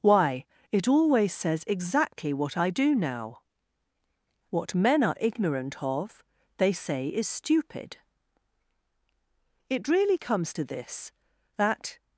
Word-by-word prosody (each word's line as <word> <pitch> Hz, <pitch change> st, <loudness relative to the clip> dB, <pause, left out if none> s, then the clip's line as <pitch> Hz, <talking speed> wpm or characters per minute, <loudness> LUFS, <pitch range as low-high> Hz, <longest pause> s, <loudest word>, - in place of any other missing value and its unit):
Why, 175 Hz, -10 st, +5 dB, 0.3 s
it 205 Hz, +2 st, +1 dB
always 265 Hz, -, +5 dB
says 160 Hz, -2 st, -2 dB
exactly 180 Hz, -, -1 dB
what 145 Hz, +2 st, -3 dB
I 175 Hz, +1 st, +2 dB
do 280 Hz, +9 st, +3 dB
now! 125 Hz, -, -4 dB, 1.1 s
What 170 Hz, -, -3 dB
men 245 Hz, +11 st, +4 dB
are -, -, +1 dB
ignorant 160 Hz, -, -2 dB
of 140 Hz, +9 st, -5 dB, 0.3 s
they 190 Hz, +1 st, +3 dB
say 145 Hz, -6 st, -4 dB
is 225 Hz, +6 st, -2 dB
stupid. 315 Hz, 0 st, -2 dB, 1.7 s
It 260 Hz, 0 st, -2 dB
really 380 Hz, +4 st, +4 dB
comes 205 Hz, -, -2 dB
to 155 Hz, -, -4 dB
this, 125 Hz, -3 st, -9 dB, 0.5 s
that 215 Hz, -, -1 dB
190 Hz, 120 wpm, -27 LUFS, -, 1.7 s, Why